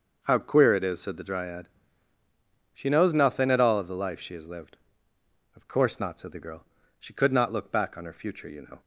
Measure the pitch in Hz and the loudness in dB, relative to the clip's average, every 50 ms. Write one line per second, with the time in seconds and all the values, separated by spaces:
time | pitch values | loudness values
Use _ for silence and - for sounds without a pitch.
0 | _ _ _ _ _ - 131 113 - - - 151 143 120 104 95 92 92 90 - | _ _ _ _ _ 0 0 0 0 2 6 6 8 8 6 4 0 -2 -4 -4
1 | - 101 90 90 85 92 95 92 90 90 87 87 90 _ _ _ _ _ _ _ | -8 -10 -10 -10 -8 -8 -6 -6 -6 -8 -10 -12 -14 _ _ _ _ _ _ _
2 | _ _ _ _ _ _ _ _ _ _ _ _ _ _ _ - - 139 143 151 | _ _ _ _ _ _ _ _ _ _ _ _ _ _ _ -6 -2 2 4 4
3 | 180 180 156 151 139 127 - - 131 131 131 123 123 117 110 104 92 87 92 90 | 4 4 4 4 2 2 2 0 0 2 4 4 4 4 2 0 -2 -6 -6 -6
4 | 98 95 82 - - - 92 82 78 80 87 85 76 _ - _ _ _ _ _ | -6 -6 -6 -10 -12 -12 -12 -12 -12 -12 -12 -12 -14 _ -20 _ _ _ _ _
5 | _ _ _ _ _ _ _ _ _ _ _ - _ - - 135 135 117 - - | _ _ _ _ _ _ _ _ _ _ _ -20 _ -4 0 2 2 2 0 -4
6 | 104 90 85 - - 90 80 82 80 82 80 82 _ _ _ _ _ _ _ _ | -6 -6 -6 -10 -14 -12 -12 -12 -12 -12 -14 -14 _ _ _ _ _ _ _ _
7 | - - - - 135 135 131 127 120 90 107 107 - - - 110 101 - - 90 | -20 -20 -2 0 2 4 4 2 2 2 -2 -6 -6 -2 -2 -2 -2 -2 -8 -12
8 | 85 85 80 - - 107 95 - - 85 76 76 65 - - - _ | -14 -14 -14 -10 -10 -10 -10 -10 -14 -14 -14 -14 -16 -18 -20 -20 _